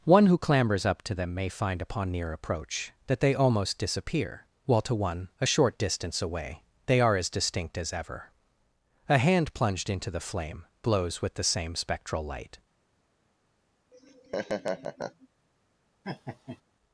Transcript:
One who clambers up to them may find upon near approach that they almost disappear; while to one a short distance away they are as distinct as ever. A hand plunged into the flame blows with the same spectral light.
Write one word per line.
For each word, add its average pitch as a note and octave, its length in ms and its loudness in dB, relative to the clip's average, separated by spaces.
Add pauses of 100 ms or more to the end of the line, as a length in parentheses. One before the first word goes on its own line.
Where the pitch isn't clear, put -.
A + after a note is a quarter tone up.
One G3 220 8
who F3+ 140 6
clambers A#2+ 440 2
up F#2 200 0
to - 100 -6
them F2 220 -4
may F#2+ 120 -2
find F#2 320 -4
upon F#2 320 -4
near E2+ 220 -4
approach - 580 -6 (140)
that C3 140 -2
they C#3 160 4
almost A#2+ 420 2
disappear; - 680 -4 (180)
while A2+ 160 4
to - 140 -2
one F#2 340 -4 (100)
a C3+ 60 -2
short B2+ 340 2
distance - 440 -4
away E2 420 -8 (220)
they B2+ 160 4
are A2 160 4
as F2 120 -2
distinct - 480 -4
as E2+ 140 -6
ever. D#2+ 400 -10 (760)
A C#3+ 80 4
hand E3 340 4
plunged G2+ 380 -2
into F#2+ 200 -4
the E2+ 120 -6
flame D#2+ 440 -8 (160)
blows F#2 400 0
with G2 120 -4
the F2+ 100 -6
same E2 320 -2
spectral - 480 -6
light. C#2 360 -12 (4000)